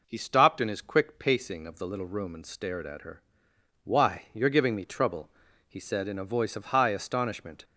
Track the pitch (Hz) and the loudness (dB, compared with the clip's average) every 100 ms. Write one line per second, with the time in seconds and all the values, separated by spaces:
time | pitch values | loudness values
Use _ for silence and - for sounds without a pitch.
0 | _ 113 - 135 151 - 113 101 - 156 | _ -10 2 6 6 6 -4 -4 2 2
1 | - _ 139 127 - 85 82 80 92 101 | 2 _ 2 2 0 -10 -10 -8 -6 -6
2 | 90 101 95 82 80 - 95 90 73 73 | -6 -4 -6 -8 -14 -8 -6 -6 -8 -10
3 | - - _ _ _ _ _ _ - 123 | -14 -18 _ _ _ _ _ _ 0 4
4 | 127 87 - 110 135 147 127 107 92 - | 4 0 -14 -2 4 4 2 -2 -6 -2
5 | 127 85 - _ _ _ _ 98 - 101 | 0 0 -12 _ _ _ _ -14 -4 -4
6 | 98 98 95 117 110 107 - 131 120 101 | -2 -6 -2 -2 -2 -4 0 2 2 0
7 | - 127 120 101 85 76 - | -4 -2 -2 -6 -14 -18 -20